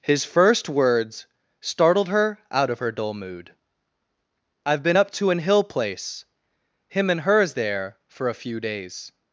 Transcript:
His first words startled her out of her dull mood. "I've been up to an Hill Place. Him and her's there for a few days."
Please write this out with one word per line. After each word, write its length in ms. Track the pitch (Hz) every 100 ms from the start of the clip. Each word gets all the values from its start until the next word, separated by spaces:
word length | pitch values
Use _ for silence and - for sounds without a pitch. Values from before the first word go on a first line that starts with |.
His 240 | - 143
first 420 | - 170 190 233 -
words 580 | 139 131 117 110 - - _ _ _
startled 480 | - - 165 185 185
her 300 | 208 214 208 _
out 200 | 131 135
of 100 | 117
her 140 | 120
dull 220 | 113 107
mood. 400 | 104 95 90 87 _ _ _ _ _ _ _ _ _ _ _
"I've 180 | 143 147
been 160 | 156 175
up 140 | 202
to 180 | - 202
an 100 | 175
Hill 240 | 160 208
Place. 640 | 202 135 107 92 - - - _ _ _ _ _ _
Him 200 | 190 196
and 120 | 170
her's 320 | 151 214 180
there 440 | 127 107 101 95 _ _
for 200 | - 127
a 60 |
few 260 | 113 127 113
days." 540 | 110 107 90 - - _ _